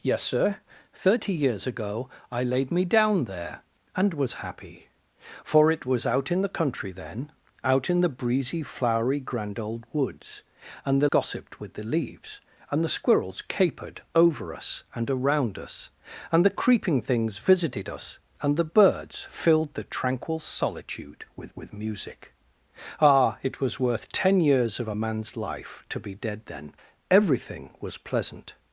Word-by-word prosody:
"Yes, - - +1
sir, 200 -1 +1 0.3
thirty 205 +2 +2
years 135 - 0
ago 115 +1 -4 0.2
I 120 0 -1
laid 125 +1 0
me 180 +1 +2
down 210 - +4
there, 85 -5 -8 0.3
and 190 -1 +2
was 140 -5 -2
happy. - - -11 0.5
For 155 +1 +6
it 160 - -3
was 125 -2 0
out 135 +3 0
in 180 +2 +2
the 200 - 0
country 135 - -2
then 110 +10 -9 0.3
out 130 0 +3
in 175 0 +3
the 175 - +4
breezy, 130 +4 -1
flowery, 120 +1 0
grand 115 -6 -5
old 115 +1 -5
woods, 145 -4 -3 0.4
and 135 0 +2
the 145 - +5
gossiped 145 - -1
with - - -10
the 105 - -8
leaves, 170 - -4 0.3
and - - +1
the - - 0
squirrels - - +2
capered 185 -4 -2
over 165 - +4
us - - -6
and 115 +2 -4
around 135 -4 +1
us, - - -10 0.4
and 170 +3 +5
the 200 - +6
creeping 195 - +3
things 110 -3 -1
visited 165 - +2
us, - - -10 0.2
and 145 +1 +2
the 170 - +2
birds 195 +5 +3
filled 155 -2 +2
the - - -5
tranquil 130 +6 -2
solitude 75 - -4
with - - -13
with - - -13
music. 105 -1 -6 0.7
Ah, 140 -3 +6
it 135 - -4
was 130 -3 -1
worth 125 -3 -1
ten 190 0 +4
years 130 - +3
of 120 - -3
a 105 - -3
man's 110 0 -4
life - - -7
to - - -4
be 100 - -9
dead 105 +2 -6
then! 75 +1 -12 0.3
Everything 185 - +3
was - - -6
pleasant. - - -4
135 Hz, 160 wpm, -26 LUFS, 115-165 Hz, 0.7 s, For